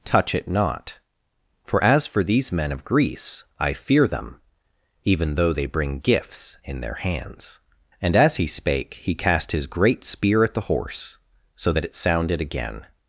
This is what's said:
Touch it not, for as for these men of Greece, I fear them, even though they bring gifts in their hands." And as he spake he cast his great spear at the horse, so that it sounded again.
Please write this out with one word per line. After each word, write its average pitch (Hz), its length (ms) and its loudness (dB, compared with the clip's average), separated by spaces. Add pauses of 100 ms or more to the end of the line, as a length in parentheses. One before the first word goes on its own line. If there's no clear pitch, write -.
Touch - 300 0
it - 120 -4
not, 90 520 -2 (640)
for - 200 0
as 135 240 4
for 101 160 0
these 117 280 0
men 76 200 -2
of 69 120 -6
Greece, - 600 -2 (160)
I 73 140 -2
fear 139 340 2
them, 58 340 -8 (640)
even 80 300 2
though 85 180 2
they 73 120 -2
bring 69 340 -4
gifts - 640 0
in 67 180 -8
their 57 140 -8
hands." - 640 -8 (420)
And 90 140 0
as 143 220 6
he 85 100 0
spake - 480 -2
he - 180 -4
cast 82 380 0
his 73 160 -2
great 101 360 2
spear 107 400 2
at 113 100 0
the 110 80 -2
horse, - 560 -4 (380)
so - 160 2
that 78 160 0
it - 80 -8
sounded 82 460 2
again. 58 460 -6 (240)